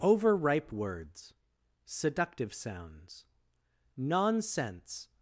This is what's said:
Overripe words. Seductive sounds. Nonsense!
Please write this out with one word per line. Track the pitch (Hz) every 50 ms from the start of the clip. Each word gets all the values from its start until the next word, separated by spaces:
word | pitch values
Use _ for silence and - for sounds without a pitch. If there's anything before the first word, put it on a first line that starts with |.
Overripe | 170 190 220 208 214 220 208 185 151 143 143 156 151 -
words. | 110 104 104 98 90 85 80 76 - - - - _ _ _ _ _ _ _ _ _ _ _
Seductive | - - - - 151 135 185 170 170 - - 123 104 -
sounds. | - - 113 98 90 85 80 78 78 82 87 - - - _ _ _ _ _ _ _ _ _ _ _ _ _ _
Nonsense! | - 127 143 165 185 196 214 226 226 214 - - 170 135 107 90 87 _ - - - - _ _ _